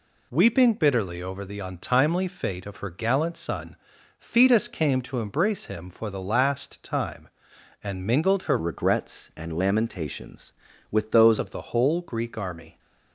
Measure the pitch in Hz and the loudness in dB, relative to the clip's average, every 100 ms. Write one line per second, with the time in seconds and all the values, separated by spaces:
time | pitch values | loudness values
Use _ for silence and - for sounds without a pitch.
0 | _ _ _ 127 226 240 247 208 147 123 | _ _ _ 2 4 6 4 4 2 4
1 | 95 87 90 95 95 101 92 90 - 127 | 0 -4 -4 -4 -6 -6 -6 -8 2 2
2 | 151 175 185 - 110 92 101 - 98 85 | 4 0 -4 -4 -4 -4 -8 -8 -10 -4
3 | 110 135 165 165 - 92 80 - _ - | 0 0 0 -4 -4 -6 -6 -16 _ -20
4 | _ _ - 233 254 233 - - 151 131 | _ _ -2 2 4 4 2 0 2 2
5 | 120 123 104 139 202 202 - 101 90 - | 0 -4 -2 0 0 -2 -6 -8 -8 -8
6 | 110 95 92 113 135 139 - - - 143 | -6 -4 0 0 0 -2 -8 -10 -6 -4
7 | 98 76 76 _ _ - - _ 104 92 | -4 -8 -18 _ _ -20 -20 _ -6 -4
8 | 95 131 175 196 - 127 82 - 90 110 | 0 2 2 0 0 0 0 0 0 0
9 | - - - - 82 82 95 104 113 - | -2 -14 -14 -10 -4 0 2 2 0 -4
10 | 76 - 58 - - _ _ - _ 107 | -6 -6 -12 -14 -20 _ _ -20 _ -2
11 | - 117 113 110 101 90 - 120 131 170 | 4 6 8 6 -2 -6 -2 0 2 0
12 | 175 113 117 110 95 82 76 _ _ _ | -4 -4 -4 -4 -6 -6 -14 _ _ _
13 | _ | _